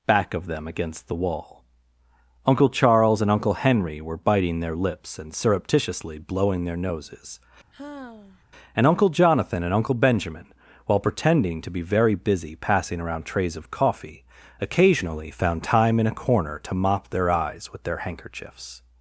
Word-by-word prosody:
Back - - +3
of 90 - -5
them 80 -1 -7
against 80 -1 -7
the - - -5
wall 85 -6 -6 0.8
Uncle 135 +1 +5
Charles 110 -1 +5
and 105 - +1
Uncle 105 0 +2
Henry 100 - +1
were 80 +1 -8
biting 90 -4 +1
their 85 -1 -5
lips 90 +2 -5
and 80 0 -13
surreptitiously 80 -1 -1
blowing 95 +2 -2
their 85 -1 -5
noses, 85 -4 -8 1.4
and 115 - +4
Uncle 180 +6 +5
Jonathan 160 - +3
and 90 +3 -2
Uncle 110 +6 +1
Benjamin, 115 -10 0 0.3
while 100 -1 +3
pretending 100 - +1
to - - -10
be 90 0 -6
very 105 +6 +2
busy 90 -5 -3
passing 85 +1 -1
around 80 -1 -6
trays 90 -4 -3
of 80 - -14
coffee, - - -2 0.3
occasionally 90 - +2
found 85 -2 -2
time 115 0 +4
in 110 - +2
a 110 - 0
corner 85 - -1
to - - -9
mop 95 +1 0
their 90 -1 -1
eyes 85 - -2
with - - -16
their - - -4
handkerchiefs. 60 -1 -11
90 Hz, 160 wpm, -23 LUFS, 80-110 Hz, 1.4 s, Uncle